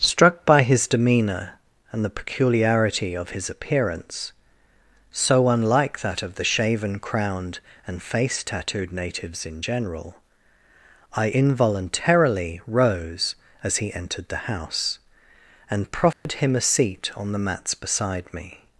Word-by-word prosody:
Struck 175 0 +6
by 150 -3 +9
his 125 -2 +4
demeanour, 115 -7 +1 0.3
and 110 - -3
the 105 - -1
peculiarity 110 -5 +1
of 90 0 -7
his 95 -2 -6
appearance, - - -3 0.8
so 130 -1 +4
unlike 120 +4 +2
that 95 -5 -3
of 95 0 -9
the - - -5
shaven 110 -3 +1
crowned 100 -4 -4 0.3
and 90 -1 -9
face 120 +7 -1
tattooed 95 -3 -5
natives 90 -1 -7
in 80 0 -12
general, 85 -4 -6 0.9
I 110 -1 +1
involuntarily 115 - +2
rose 95 -8 +1 0.3
as - - +1
he 105 -2 -5
entered 90 0 -7
the - - -5
house, - - -2 0.7
and 100 -2 -3
proffered 160 -3 0
him 135 -3 +1
a 120 - 0
seat 100 -9 +2
on 100 0 -7
the 105 - -3
mats 95 -3 -2
beside 95 -3 -3
me. - - -14
105 Hz, 130 wpm, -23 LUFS, 90-125 Hz, 0.9 s, by